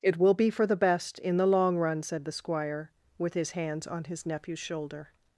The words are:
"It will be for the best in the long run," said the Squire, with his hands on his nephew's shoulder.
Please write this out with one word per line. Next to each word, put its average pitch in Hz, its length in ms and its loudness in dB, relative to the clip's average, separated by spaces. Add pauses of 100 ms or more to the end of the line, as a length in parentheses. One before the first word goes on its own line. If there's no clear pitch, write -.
"It 185 160 2
will 185 160 6
be 220 160 4
for 214 160 2
the 202 100 2
best 180 440 2
in 180 180 0
the 185 80 4
long 185 320 4
run," 160 240 0
said 156 260 -6
the 156 60 -6
Squire, 151 600 -6 (260)
with 175 160 -4
his 165 180 -2
hands 160 360 -6
on 170 180 -8
his 165 200 -12
nephew's 160 340 -6
shoulder. 151 500 -10 (300)